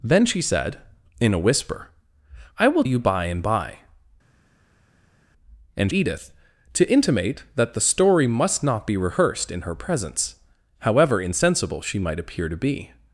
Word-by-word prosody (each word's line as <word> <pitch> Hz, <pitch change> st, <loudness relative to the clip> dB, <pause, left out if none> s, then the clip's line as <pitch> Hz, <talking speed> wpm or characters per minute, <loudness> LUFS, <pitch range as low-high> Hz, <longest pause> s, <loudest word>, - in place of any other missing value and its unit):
Then 190 Hz, +9 st, +5 dB
she 225 Hz, -7 st, 0 dB
said, -, -, -2 dB, 0.4 s
in 115 Hz, -3 st, +3 dB
a 90 Hz, -, 0 dB
whisper: -, -, 0 dB, 0.7 s
"I 225 Hz, -, +5 dB
will 300 Hz, +2 st, +4 dB
you 125 Hz, -, 0 dB
by 95 Hz, -7 st, 0 dB
and 85 Hz, 0 st, -5 dB
by," 110 Hz, +1 st, -2 dB, 2.0 s
and 100 Hz, -1 st, 0 dB
Edith, 190 Hz, -, -2 dB, 0.4 s
to 180 Hz, +4 st, +3 dB
intimate 275 Hz, +2 st, +2 dB
that -, -, 0 dB
the -, -, -4 dB
story 185 Hz, -7 st, +5 dB
must 120 Hz, -, +1 dB
not 130 Hz, -7 st, -1 dB
be 105 Hz, -2 st, -1 dB
rehearsed 90 Hz, -2 st, 0 dB
in 90 Hz, -, -7 dB
her 85 Hz, -2 st, -8 dB
presence, -, -, -3 dB, 0.4 s
however -, -, +3 dB
insensible 170 Hz, -, 0 dB
she 105 Hz, -, -4 dB
might 85 Hz, -4 st, -4 dB
appear 85 Hz, -1 st, -7 dB
to 85 Hz, -, -7 dB
be. 140 Hz, +8 st, -4 dB
115 Hz, 150 wpm, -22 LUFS, -, 2.0 s, Then